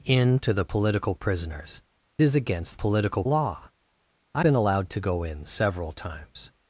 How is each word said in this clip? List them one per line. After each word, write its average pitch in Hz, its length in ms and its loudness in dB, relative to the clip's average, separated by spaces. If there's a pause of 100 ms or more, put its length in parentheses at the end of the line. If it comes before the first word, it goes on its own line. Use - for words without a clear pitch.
"In 127 340 4
to 113 140 0
the 95 120 0
political 104 480 0
prisoners? 82 680 -6 (400)
Is 143 140 4
against 98 460 -2
political 104 500 0
law." 135 460 -2 (600)
"I 147 140 0
been 151 140 6
allowed 98 360 2
to 104 100 -4
go 87 240 -2
in 76 200 -8
several 87 460 -2
times. - 640 -14 (160)